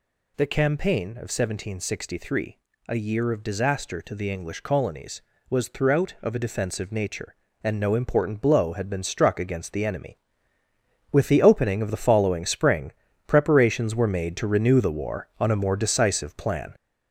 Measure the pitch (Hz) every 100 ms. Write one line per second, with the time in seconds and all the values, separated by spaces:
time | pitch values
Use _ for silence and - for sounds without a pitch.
0 | _ _ _ - 147 - 147 147 190 143
1 | 90 113 - - 113 107 110 92 - 104
2 | - 87 - 131 - _ _ _ - 117
3 | 107 110 120 110 107 101 131 143 - 110
4 | - 104 101 98 82 - - 143 117 73
5 | - - _ _ _ 127 117 - 135 147
6 | 185 - 101 117 117 - 92 - 95 110
7 | 104 - - _ _ _ 110 107 101 113
8 | 123 113 92 107 139 151 85 92 95 98
9 | 92 - 143 - 92 85 - 101 107 87
10 | - - _ _ _ _ _ _ _ _
11 | _ 143 - 143 165 214 110 98 104 107
12 | - 110 98 87 87 - 151 85 69 _
13 | _ _ - 147 147 147 120 - 113 113
14 | 113 92 85 85 104 104 117 131 98 76
15 | 60 98 - _ 110 104 98 98 110 -
16 | 110 - 76 - 110 82 50 - _ _
17 | _